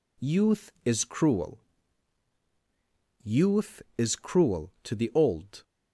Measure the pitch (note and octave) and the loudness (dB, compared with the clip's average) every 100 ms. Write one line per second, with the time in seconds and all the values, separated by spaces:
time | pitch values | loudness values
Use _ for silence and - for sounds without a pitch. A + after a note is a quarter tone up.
0 | _ _ C3+ F3+ G#3+ G#3+ - _ - A2+ | _ _ -2 2 2 0 -4 _ -2 -2
1 | - - D#3 G2+ D2+ - _ _ _ _ | -4 0 0 2 -4 -12 _ _ _ _
2 | _ _ _ _ _ _ _ _ _ _ | _ _ _ _ _ _ _ _ _ _
3 | _ _ G#2 A#2 G3 G#3 - - - - | _ _ -2 0 2 0 -4 -16 -12 -4
4 | A#2 - - F3+ D3 F2 D#2 _ - G#2 | -4 -4 0 2 2 0 -8 _ -10 -4
5 | A2+ D#3+ D3 D#2+ G2 - _ _ _ | 0 2 2 0 -10 -20 _ _ _